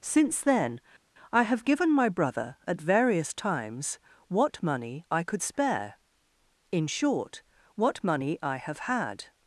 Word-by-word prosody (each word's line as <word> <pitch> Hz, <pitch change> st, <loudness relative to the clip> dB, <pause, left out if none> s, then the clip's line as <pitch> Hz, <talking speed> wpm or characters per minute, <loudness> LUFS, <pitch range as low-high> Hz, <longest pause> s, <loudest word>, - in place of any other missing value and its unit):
'Since 305 Hz, 0 st, +3 dB
then, 215 Hz, -, +2 dB, 0.5 s
I 235 Hz, +1 st, +6 dB
have 240 Hz, 0 st, 0 dB
given 315 Hz, +4 st, +4 dB
my 260 Hz, -6 st, +5 dB
brother, 145 Hz, -, -2 dB
at 175 Hz, -1 st, -2 dB
various 190 Hz, -2 st, +3 dB
times, 140 Hz, -, -3 dB, 0.3 s
what 230 Hz, +7 st, +1 dB
money 140 Hz, -3 st, -3 dB
I 165 Hz, +1 st, +1 dB
could 210 Hz, +3 st, -4 dB
spare: 280 Hz, -1 st, -1 dB, 0.7 s
in 160 Hz, -4 st, 0 dB
short, 295 Hz, -, -1 dB, 0.3 s
what 235 Hz, +5 st, +1 dB
money 155 Hz, -4 st, 0 dB
I 135 Hz, -2 st, -2 dB
have 150 Hz, -, -7 dB
had. 250 Hz, -, -3 dB
190 Hz, 140 wpm, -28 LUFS, -, 0.7 s, I